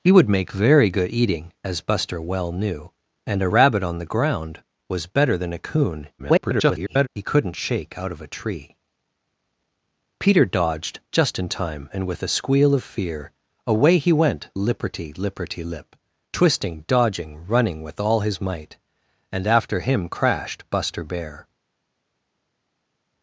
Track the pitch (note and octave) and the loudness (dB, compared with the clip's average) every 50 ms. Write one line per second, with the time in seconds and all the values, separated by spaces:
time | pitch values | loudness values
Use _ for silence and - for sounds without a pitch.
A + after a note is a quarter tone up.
0 | _ F3 G3 G3 C3+ G#2 G2+ F#2+ F#2 - - F#2+ G#2 B2+ D#3 D3+ A#2+ G2 F2 G2 | _ 8 8 8 8 6 4 2 0 -2 -2 2 4 6 6 6 6 4 2 0
1 | F2+ F#2 A#2 A#2 A#2+ G2 F2 D#2 E2 E2+ _ _ - F#2+ F#2 - _ - G#2+ G2 | 0 0 2 0 2 2 0 -2 -4 -12 _ _ -8 -6 -6 -4 _ -2 -2 -2
2 | - - F#2 E2 E2 E2+ F#2+ F#2 F2+ F2 F2 F#2 G#2 G#2 F2 D2 D#2+ F2 _ _ | -2 -4 -6 -6 -4 -4 -4 -2 -2 -4 -2 -2 -2 -2 -4 -6 -10 -16 _ _
3 | _ _ _ _ _ - G#2 F#2+ F#2+ F#2 F#2+ A2+ C3 C#3 B2 G2 F#2 F2 E2+ E2+ | _ _ _ _ _ -4 -2 0 0 2 6 6 6 6 4 2 -2 -2 -4 -4
4 | E2+ - - A2 C3+ D#3 B2+ E2+ D#2+ D#2+ D#2+ - _ _ _ _ _ _ F#2 F2 | -6 -4 -2 -2 0 0 -2 -4 -6 -8 -12 -14 _ _ _ _ _ _ -4 -4
5 | E2 F2 _ C#3 D3 C3+ G#2+ F2 F2+ F2 E2+ E2 - - - D3+ C#3 G2 D#2+ D#2 | -4 -2 _ 2 2 2 2 0 0 -4 -4 -6 -8 -2 0 0 0 0 0 -6
6 | D2 - _ _ C2+ - D#3+ F3+ - - - A2+ - D3+ F#2 - - - - C3+ | -10 -12 _ _ 0 2 2 2 2 0 0 2 2 2 0 0 -6 -2 0 0
7 | C#3 - _ G#2 - - - D3 A#2+ F#2 E2 - - - B2 G2 - _ - - | 0 0 _ -10 -8 0 0 0 0 0 -6 -6 -4 -4 -4 -4 -4 _ -10 -8
8 | F#2 F#2 F2 D2+ D#2 - - - - A2+ F#2+ D2+ C#2+ _ _ _ _ _ _ _ | -8 -8 -8 -8 -12 -14 -14 -8 -6 -6 -6 -6 -10 _ _ _ _ _ _ _
9 | _ _ _ _ _ _ _ _ _ _ _ _ _ _ _ _ _ _ _ _ | _ _ _ _ _ _ _ _ _ _ _ _ _ _ _ _ _ _ _ _
10 | _ _ _ _ - G3 G3 F3 C3 F#2+ - G2 F2 D#2+ D#2+ D#2+ - - - - | _ _ _ _ 2 4 6 6 4 4 2 0 0 0 -2 -4 -8 -12 -12 -14
11 | _ _ - - D3+ - - - F#2 F2 - - F#2 E2 D#2 D2 C#2+ - - F#2+ | _ _ 0 0 0 0 -2 -4 -4 -4 -4 -4 -4 -4 -4 -8 -10 -8 -6 -4
12 | F#2+ F2+ F2 - - F2+ - - - - C3+ C#3 C#3+ C#3+ C#3 C3 - - - - | -4 -4 -4 -4 -4 -4 -4 -4 0 2 4 4 4 4 2 0 -2 -6 -6 -4
13 | F#2+ F2 D#2+ D2+ D2 - _ _ _ _ _ _ _ B2 A2 A2 C3 D#3+ F#3 E3 | -4 -4 -4 -6 -10 -12 _ _ _ _ _ _ _ 0 2 4 6 4 4 4
14 | - F3+ E3 D3+ D#3+ C#3 F2+ D2 - - _ G2 G2 A2 A#2 _ - G2 - - | 4 2 2 4 2 0 0 -2 -8 -10 _ -2 -2 -2 0 _ -4 -6 -6 -8
15 | E2+ D2+ - F2+ G2 G2+ - - F2+ - - - E2 E2+ E2+ D2+ - _ _ _ | -10 -10 -6 -4 -6 -6 -4 -6 -8 -8 -6 -8 -6 -6 -8 -8 -12 _ _ _
16 | _ _ _ _ _ _ - - F3+ E3 - - - F#2 E2 D#2 - - C3 B2 | _ _ _ _ _ _ 0 2 2 2 2 0 -4 -6 -6 -8 -4 0 2 2
17 | A#2+ A2+ F#2+ - D#2+ D#2 D2+ D#2 E2 F2+ A2 B2 A#2+ G2 D#2+ D#2 D#2 D#2+ - - | 2 2 0 -4 -10 -10 -12 -14 -6 0 2 2 2 2 -2 -6 -10 -10 -8 -4
18 | G#2 G#2+ A2+ A2 G2+ G#2+ G2 - G2 F#2+ F2+ E2 D#2+ _ - _ _ _ _ _ | -2 0 0 0 0 -2 -2 -2 -4 -4 -4 -6 -10 _ -20 _ _ _ _ _
19 | _ _ _ _ _ _ - F#2+ F#2 G#2 A2+ A#2 - - G#2 F2+ E2 B2 C3+ G#2+ | _ _ _ _ _ _ -8 -4 0 2 2 2 2 0 -4 -2 0 0 0 0
20 | F2 F2 - - C3 B2+ G2 D2+ - - - - - _ - G2 - - - F2 | -2 -4 -4 -2 0 0 0 -2 -6 -10 -12 -14 -8 _ -4 -4 -4 -4 -8 -8
21 | D#2+ D2+ F2+ F2 E2 D#2 D2+ D#2+ - _ _ _ _ _ _ _ _ _ _ _ | -8 -6 -6 -6 -6 -8 -12 -18 -20 _ _ _ _ _ _ _ _ _ _ _
22 | _ _ _ _ _ _ _ _ _ _ _ _ _ _ _ _ _ _ _ _ | _ _ _ _ _ _ _ _ _ _ _ _ _ _ _ _ _ _ _ _
23 | _ _ _ _ | _ _ _ _